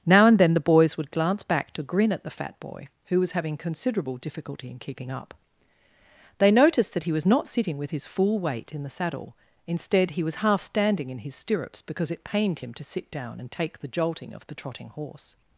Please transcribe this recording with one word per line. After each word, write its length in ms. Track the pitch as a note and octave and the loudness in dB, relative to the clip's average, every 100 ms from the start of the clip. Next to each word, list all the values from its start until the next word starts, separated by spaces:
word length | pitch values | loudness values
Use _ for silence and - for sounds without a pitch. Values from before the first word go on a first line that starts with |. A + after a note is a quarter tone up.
Now 200 | - F#3+ | 6 8
and 140 | A3+ G#3+ | 8 8
then 160 | E3+ | 6
the 40 | E3 | 4
boys 380 | D3+ D#3+ D#3+ - | 6 6 6 2
would 140 | D3 | -6
glance 320 | E3 E3 G#3 | -2 -2 -2
back 280 | - D#3+ - | -2 -4 -2
to 100 | - | -10
grin 280 | C3+ F3+ A3 | -4 0 0
at 120 | F3 | -2
the 80 | C#3+ | -8
fat 280 | - - - | -10 -10 -10
boy, 300 | - G1+ - _ _ | -14 -12 -16 _ _
who 120 | F3+ | 0
was 140 | F3+ | 0
having 240 | F3+ D#3 D3+ | -2 -4 -6
considerable 600 | F3 D#3 B3+ G#3+ C3 B2+ | -6 -4 -2 -2 -6 -8
difficulty 540 | D#3 D#3 - C#3 B2+ | -8 -10 -10 -12 -12
in 80 | B2 | -12
keeping 320 | - B2+ B2 | -12 -10 -8
up. 240 | B2+ - - _ _ _ _ _ _ _ _ _ _ | -10 -12 -20 _ _ _ _ _ _ _ _ _ _
They 140 | G3+ | 6
noticed 400 | G#3+ D4+ A#3+ G#3 | 8 6 6 0
that 100 | F3 | -2
he 100 | E3+ | -2
was 140 | D#3 D#3+ | 0 4
not 220 | C4 - | 2 2
sitting 280 | - F#3 C#3+ | -2 -2 -4
with 140 | D3 | -6
his 160 | D#3 - | -6 -6
full 320 | - G3 A3 | 0 2 2
weight 340 | E3+ A#2 - | -2 -4 -6
in 100 | D3+ | -8
the 60 | C#3 | -8
saddle. 460 | - F3 C3 - _ _ _ - | -4 -4 -4 -12 _ _ _ -6
Instead, 440 | E3+ - F#3+ F#3 | -6 2 2 2
he 120 | D#3 | 0
was 140 | D#3+ D#3+ | -4 0
half 260 | G#3+ G3+ | 0 0
standing 460 | - G#3+ G#3 F#3+ C3 | 0 0 2 0 -4
in 100 | B2+ | -8
his 160 | B2+ | -10
stirrups 460 | - - G3+ B2 - | -12 -4 -4 -4 -12
because 320 | - D#3 D#3 | -10 -4 -4
it 100 | E3+ | -4
pained 380 | - G#3 G#3+ D#3 | -4 -2 0 -2
him 160 | A#2+ | -8
to 100 | A#2+ | -12
sit 260 | D3+ F3+ - | -8 -8 -8
down 300 | D3 A#2+ A#2 | -10 -8 -10
and 140 | B2 | -12
take 260 | - D#3+ - | -6 -6 -6
the 100 | C3 | -8
jolting 460 | E3+ E3 D#3+ - | -2 -2 -4 -12
of 120 | - - | -14 -16
the 60 | |
trotting 340 | D3 C#3 - A2+ | -12 -12 -12 -14
horse. 460 | D3+ D3 - - - _ | -12 -12 -12 -18 -18 _